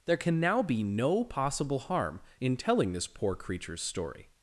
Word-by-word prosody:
There 170 Hz, 0 st, +4 dB
can 170 Hz, -1 st, +2 dB
now 180 Hz, +10 st, +4 dB
be 115 Hz, -5 st, 0 dB
no 125 Hz, -, +2 dB
possible 140 Hz, -, -1 dB
harm 180 Hz, +3 st, -2 dB, 0.2 s
in 130 Hz, 0 st, +2 dB
telling 225 Hz, -, +2 dB
this 90 Hz, 0 st, -2 dB
poor 95 Hz, -, -2 dB
creature's 85 Hz, -4 st, -7 dB
story. -, -, -5 dB
135 Hz, 175 wpm, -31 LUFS, 100-170 Hz, 0.2 s, There